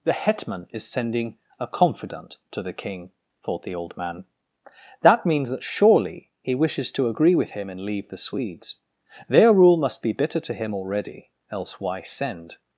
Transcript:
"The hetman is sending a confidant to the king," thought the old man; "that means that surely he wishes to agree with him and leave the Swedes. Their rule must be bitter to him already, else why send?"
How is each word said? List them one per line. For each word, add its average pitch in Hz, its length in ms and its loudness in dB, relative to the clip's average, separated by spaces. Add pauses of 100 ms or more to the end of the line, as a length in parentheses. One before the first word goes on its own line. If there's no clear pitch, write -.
"The 156 100 2
hetman 101 580 -4
is - 180 -6
sending 117 480 -2 (220)
a 123 80 -6
confidant 95 720 -2 (120)
to 104 120 -8
the 90 100 -8
king," 92 380 -10 (320)
thought 87 200 -4
the 92 120 -8
old 85 220 -8
man; 87 260 -8 (760)
"that 175 240 4
means 147 240 0
that 127 140 -6
surely 113 680 2 (100)
he 131 160 -2
wishes 143 380 -2
to 127 160 0
agree 151 260 4
with 135 160 0
him 101 180 -8
and 92 120 -10
leave 101 260 -4
the 95 100 -12
Swedes. 101 600 -8 (500)
Their 196 240 6
rule 180 240 8
must 147 260 -2
be 110 120 0
bitter 160 260 -2
to - 140 -6
him 110 200 -4
already, 98 580 -6 (200)
else 95 300 -8
why 92 200 -4
send?" 85 580 -6 (180)